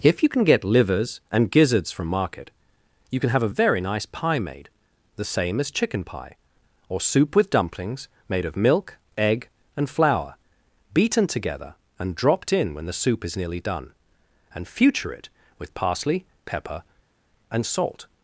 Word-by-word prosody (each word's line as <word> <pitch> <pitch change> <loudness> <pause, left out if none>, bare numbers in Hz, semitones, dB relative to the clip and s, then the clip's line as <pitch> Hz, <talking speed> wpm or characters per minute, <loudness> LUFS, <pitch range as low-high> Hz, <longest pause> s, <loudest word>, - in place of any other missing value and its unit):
If 150 - +5
you 310 - +7
can 260 -5 +2
get - - +6
livers 110 +1 +2
and 115 +1 +3
gizzards 125 - +5
from 90 - -7
market, 95 +1 -4 0.6
you 130 - -1
can 130 -2 +1
have 135 -1 +2
a 110 - +1
very 100 -2 +2
nice 100 +3 -3
pie 165 -2 -2
made, 70 - -9 0.5
the - - -5
same 90 +6 -2
as 145 0 -1
chicken 145 - -2
pie, 65 - -13 0.5
or 95 - -5
soup 145 +4 +3
with 205 -1 +5
dumplings 110 - -2 0.2
made 90 -3 -1
of 80 - -6
milk, - - +2 0.2
egg 110 +3 +1 0.3
and 145 -1 -1
flour, 150 -1 +2 0.6
beaten 225 -1 +4
together, 120 - -5 0.2
and 90 +1 -5
dropped 150 - +2
in 180 - +1
when 75 +2 -10
the - - -5
soup 115 +6 0
is 85 +1 -6
nearly 90 -1 -5
done, - - -6 0.6
and 90 +2 -9
future 265 +3 +3
it - - -16 0.3
with - - -12
parsley, 175 +6 -1 0.2
pepper, - - -7 0.7
and 115 +1 -1
salt. - - -3
115 Hz, 170 wpm, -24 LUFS, 90-150 Hz, 0.7 s, you